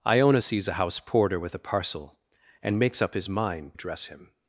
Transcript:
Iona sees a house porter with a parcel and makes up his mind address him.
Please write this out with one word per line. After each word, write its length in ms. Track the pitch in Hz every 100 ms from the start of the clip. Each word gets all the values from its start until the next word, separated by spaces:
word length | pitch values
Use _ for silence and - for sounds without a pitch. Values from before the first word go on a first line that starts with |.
Iona 360 | - 120 139 131
sees 300 | - 104 98
a 60 |
house 260 | 87 90 -
porter 400 | - 117 101 90
with 140 | 85
a 40 | -
parcel 600 | - 101 85 80 71 _ _ _ _ _
and 160 | 104 104
makes 220 | 123 -
up 140 | 104
his 140 | 101 95
mind 460 | 98 110 85 71
address 360 | - 90 - -
him. 240 | 73 90 _